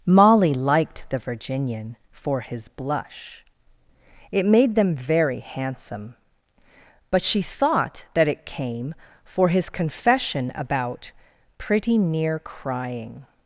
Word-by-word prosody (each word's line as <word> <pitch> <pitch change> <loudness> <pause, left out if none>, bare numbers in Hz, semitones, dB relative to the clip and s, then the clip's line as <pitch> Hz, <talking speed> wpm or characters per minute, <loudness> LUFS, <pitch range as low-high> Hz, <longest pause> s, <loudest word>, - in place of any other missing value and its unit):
Molly 195 -2 +8
liked 140 +4 +1
the 135 - -2
Virginian 120 -1 -6 0.2
for 130 +2 -4
his 115 -1 -9
blush. 140 +5 -7 0.9
It 195 -2 +1
made 225 +3 +5
them 195 -7 +3
very 145 0 +1
handsome. 125 -4 -8 1.0
But 185 0 +3
she 205 - +3
thought 285 - -1
that 160 -1 +4
it 155 +2 -3
came 130 +1 -7 0.3
for 185 -1 +2
his 180 0 +1
confession 165 - 0
about 130 -4 -4 0.5
"pretty 215 +2 +1
near 160 -5 0
crying." 125 -3 -8
150 Hz, 110 wpm, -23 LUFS, 125-185 Hz, 1.0 s, Molly